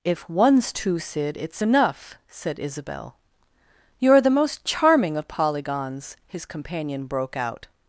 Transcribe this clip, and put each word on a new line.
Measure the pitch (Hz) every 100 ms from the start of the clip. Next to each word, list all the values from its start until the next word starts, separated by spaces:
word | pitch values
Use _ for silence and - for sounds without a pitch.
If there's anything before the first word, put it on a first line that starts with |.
"If | - 170 -
one's | 165 247 269 -
two | - 196 170
sid | - 151 147 147
it's | 160 -
enough," | 214 269 220 - - - _
said | - 165 143
Isabel. | 143 139 143 139 117 _ _ _ _ _ _ _ _ _
"You're | 254 269
the | 262
most | 269 302 -
charming | - - 311 320 180 151
of | 151
polygons!" | - 156 147 143 139 135 135 - - _
his | 180 -
companion | 160 147 170 151 139 131
broke | 135 131 139
out. | 120 113 - _